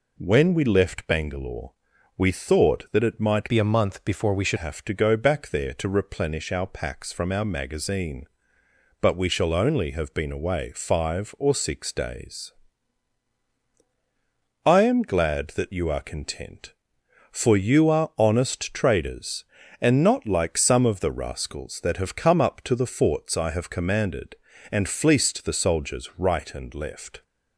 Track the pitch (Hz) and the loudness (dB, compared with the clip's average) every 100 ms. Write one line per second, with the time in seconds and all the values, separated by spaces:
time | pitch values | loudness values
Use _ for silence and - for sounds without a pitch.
0 | _ _ 87 117 175 165 135 95 90 - | _ _ 2 4 4 4 6 6 4 -2
1 | - 80 76 69 64 60 - _ _ _ | -2 -2 -2 -6 -8 -10 -12 _ _ _
2 | _ - 95 - - 190 82 64 - 107 | _ 0 0 0 0 4 4 2 -2 0
3 | 113 - 107 107 - 113 104 113 101 - | 0 0 0 0 2 2 4 2 0 -4
4 | - 98 107 98 95 110 78 - - 98 | -6 -2 -2 0 -2 -4 -6 -10 -10 0
5 | 107 113 135 147 - 76 67 - 101 98 | 2 4 2 0 -4 -6 -6 -6 -2 -2
6 | - - 82 78 - 92 92 - 73 - | -2 -6 -4 -4 -4 -4 -6 -6 -8 -8
7 | - - 87 95 107 76 65 76 - 98 | -12 -6 -4 -2 -4 -6 -6 -8 -4 -4
8 | 85 65 67 _ _ _ _ _ _ _ | -4 -8 -14 _ _ _ _ _ _ _
9 | 101 85 92 - 87 82 120 156 76 76 | 0 2 -2 0 0 2 2 0 -2 -4
10 | 76 - 73 71 85 87 60 - - 87 | -6 -4 -6 -4 -4 -4 -6 -12 -2 0
11 | 80 85 107 - 143 139 - 69 - - | 0 -4 -8 -2 0 0 -4 -6 -6 -6
12 | 62 60 - - - _ _ _ _ _ | -6 -10 -16 -16 -18 _ _ _ _ _
13 | _ _ _ _ _ _ _ _ _ _ | _ _ _ _ _ _ _ _ _ _
14 | _ _ _ _ _ _ 147 180 226 247 | _ _ _ _ _ _ 4 6 6 2
15 | - 92 80 71 71 - - 90 82 71 | 2 2 2 0 -4 -6 -4 -2 -2 -2
16 | - 78 69 - - - - _ _ _ | -6 -10 -10 -12 -14 -16 -20 _ _ _
17 | _ _ _ - 120 104 98 147 160 156 | _ _ _ 0 4 4 4 4 4 2
18 | 160 - 110 113 131 - - - 139 101 | -2 2 4 4 0 -4 -10 0 2 2
19 | 67 64 - - _ _ - - 120 131 | 0 -10 -10 -12 _ _ -20 -2 2 4
20 | 180 262 107 90 82 - - 123 123 101 | 4 2 0 0 0 0 4 4 4 2
21 | 76 64 62 57 - 69 64 - 85 85 | -2 -4 -8 -8 -10 -10 -12 -6 -4 -2
22 | 92 - 165 175 123 - - 123 127 - | -6 0 2 4 2 -2 -4 -2 -2 2
23 | 110 71 - 90 82 82 - - 87 107 | 2 0 -4 -4 -2 -4 -6 -6 -2 0
24 | 101 67 - - _ - - 107 92 - | -2 -6 -12 -20 _ -20 -4 -2 -2 0
25 | 156 143 - - - - 95 82 71 64 | 4 4 2 -4 -6 -2 0 0 -2 -10
26 | - - 90 82 - 69 62 71 73 50 | -12 -2 0 0 -6 -12 -12 -10 -10 -10
27 | - - _ _ _ | -18 -20 _ _ _